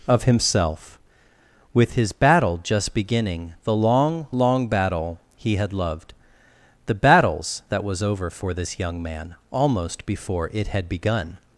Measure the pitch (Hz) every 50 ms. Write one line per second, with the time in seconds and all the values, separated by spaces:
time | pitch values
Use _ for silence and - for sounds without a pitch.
0 | - - 123 - - 131 120 110 - - - 104 85 80 78 - - - - _
1 | _ _ _ _ _ _ _ _ _ _ _ _ _ _ _ 120 117 - - 127
2 | 113 98 - _ 135 139 165 175 131 90 87 85 - - 110 104 - - - 113
3 | 101 - 117 117 113 98 87 82 85 85 82 - _ - 110 107 107 110 120 131
4 | 143 156 165 165 151 - - 127 123 123 127 131 127 110 110 98 95 95 92 82
5 | 80 85 85 - _ _ _ _ - 117 107 95 104 92 95 95 90 85 78 82
6 | - - - _ _ _ _ _ _ _ _ _ _ _ _ _ _ - 113 98
7 | - 135 160 180 131 98 78 78 82 - - - _ _ 110 98 98 101 95 90
8 | 104 104 107 92 92 85 - - - 92 85 90 87 - - - 92 87 85 85
9 | 85 82 80 78 80 87 87 _ _ _ - 127 139 147 127 95 85 82 - -
10 | - - 101 - - - 95 87 82 80 - 107 104 - - 101 90 87 95 85
11 | - 107 113 110 78 - 107 - _ _ _